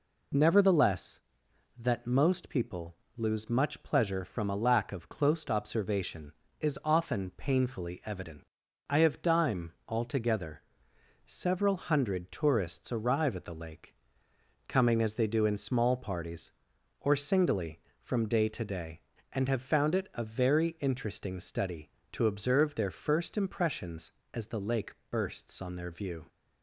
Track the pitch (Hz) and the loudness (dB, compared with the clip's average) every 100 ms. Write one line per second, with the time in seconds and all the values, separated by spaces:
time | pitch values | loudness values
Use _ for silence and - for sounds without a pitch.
0 | _ _ _ 143 156 190 190 170 113 92 | _ _ _ 4 6 6 6 6 4 2
1 | - - _ _ _ _ _ - 117 120 | -6 -12 _ _ _ _ _ -4 -2 0
2 | 123 127 160 180 - 143 113 90 85 - | 0 4 4 2 -2 -2 -2 -4 -8 -14
3 | _ - 110 110 - 120 147 - - 143 | _ -4 -2 -2 0 0 0 -4 0 0
4 | 104 95 92 - 101 101 120 120 - 92 | 2 -2 -4 -4 -2 0 2 2 2 -10
5 | - - 147 165 - 110 - 113 98 101 | -10 0 0 0 -2 -2 0 -4 0 -2
6 | 92 82 76 _ _ _ 156 131 156 160 | -2 -10 -14 _ _ _ -4 -2 0 0
7 | - 107 95 - - 131 127 - 85 90 | 2 -2 -4 -6 0 2 0 -2 -8 -8
8 | - 95 82 76 _ _ _ _ - 147 | -8 -8 -8 -12 _ _ _ _ -2 2
9 | 165 123 175 165 156 92 85 _ - 113 | 2 2 0 2 2 0 -4 _ -4 -4
10 | 120 135 113 107 82 76 _ _ _ _ | 0 -2 0 0 -2 -10 _ _ _ _
11 | _ _ - - 180 180 202 190 - 151 | _ _ -10 -4 -2 2 0 0 0 0
12 | 110 92 90 - 147 120 85 - - 117 | 2 -2 -4 0 2 2 0 -4 -4 -2
13 | 117 143 151 95 - 80 82 80 - _ | 0 0 0 -2 -6 -8 -8 -10 -18 _
14 | _ _ _ _ _ _ - 135 120 113 | _ _ _ _ _ _ -2 2 4 4
15 | 110 - 110 110 107 104 - 123 120 127 | 2 0 0 2 2 0 0 2 2 0
16 | 117 90 82 87 - _ _ _ _ _ | -2 -4 -4 -8 -10 _ _ _ _ _
17 | 143 143 - 190 175 101 82 78 _ _ | 2 2 4 4 4 2 -2 -8 _ _
18 | - 123 110 113 107 - 104 95 82 80 | -4 -2 2 2 2 -2 -4 -4 -6 -12
19 | _ _ _ 135 135 131 - 151 151 185 | _ _ _ -2 0 0 0 0 2 0
20 | 190 - 110 113 127 151 165 - 139 127 | -2 -6 -6 2 4 4 0 -2 -2 -2
21 | 104 - 95 92 - - 95 82 - _ | -4 -4 -6 -6 -4 -4 -4 -6 -12 _
22 | _ - 113 98 127 131 151 - 98 - | _ 0 0 0 2 2 2 0 -2 -2
23 | - 156 - - 190 - 170 - 87 82 | 0 0 0 -4 -4 -2 -2 -2 -6 -8
24 | - _ _ 120 107 107 101 117 - - | -10 _ _ -8 -6 -4 -2 -2 -4 -14
25 | _ 117 95 - - - 90 90 87 85 | _ -2 -2 -4 -6 -6 -4 -6 -8 -6
26 | 98 82 - _ _ _ | -6 -6 -10 _ _ _